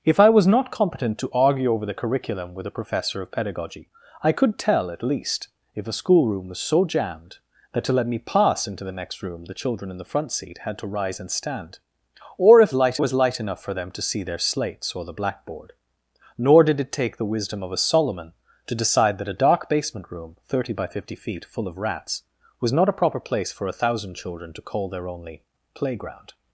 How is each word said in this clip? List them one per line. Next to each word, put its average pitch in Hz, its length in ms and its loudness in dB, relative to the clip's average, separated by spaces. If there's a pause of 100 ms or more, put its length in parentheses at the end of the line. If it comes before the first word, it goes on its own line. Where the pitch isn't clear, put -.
If 160 160 4
I 208 100 10
was 214 180 6
not 233 240 2
competent 127 480 -2
to 127 120 -4
argue 131 400 2
over 107 140 0
the 101 80 -6
curriculum 98 600 -4
with 92 100 -10
a 101 120 -8
professor 101 440 -4
of 92 100 -10
pedagogy, 87 560 -6 (360)
I 156 80 4
could 208 260 2
tell, 110 320 0
at 85 140 -8
least, - 460 -4 (260)
if 104 120 -6
a 110 60 -6
schoolroom 110 540 2
was 92 120 -12
so 175 260 2
jammed 92 520 -6 (360)
that 120 100 -2
to 127 100 0
let 123 140 2
me 120 100 -2
pass 190 500 2
into 101 160 -8
the 95 80 -6
next 92 300 -10
room 85 240 -8
the 85 80 -12
children 98 380 -6
in 92 80 -10
the 92 120 -12
front 147 200 -2
seat - 320 -10
had 107 160 -8
to 107 80 -8
rise 98 320 -4
and 92 100 -12
stand; 104 480 -8 (640)
or 226 220 12
if 208 120 4
light 131 280 2
was 135 140 2
light 127 280 2
enough 101 200 -4
for 101 140 -6
them 92 160 -6
to 101 120 -10
see - 200 -4
their 87 160 -6
slates - 560 -4
or 90 100 -6
the 82 80 -10
blackboard. - 600 -8 (640)
Nor 143 240 10
did 151 160 4
it 135 140 -4
take 123 240 -2
the 110 120 -2
wisdom 104 360 -4
of 92 80 -6
a 92 40 -4
Solomon 98 580 0 (340)
to 123 80 -4
decide 110 420 2
that 98 100 -6
a 98 60 -6
dark 147 340 2
basement 143 440 -4
room, 85 240 -12 (100)
thirty 127 260 -2
by 98 140 -4
fifty - 300 -8
feet, 90 280 -8
full 113 220 -8
of 85 100 -8
rats, 92 460 -6 (380)
was 117 120 0
not 170 160 2
a 190 120 -4
proper 160 180 0
place 107 320 -4
for - 160 -6
a 92 120 -6
thousand 107 360 -2
children 85 380 -10
to - 100 -14
call 98 260 -6
their 90 200 -8
only 85 340 -12 (320)
"playground." - 600 -8 (200)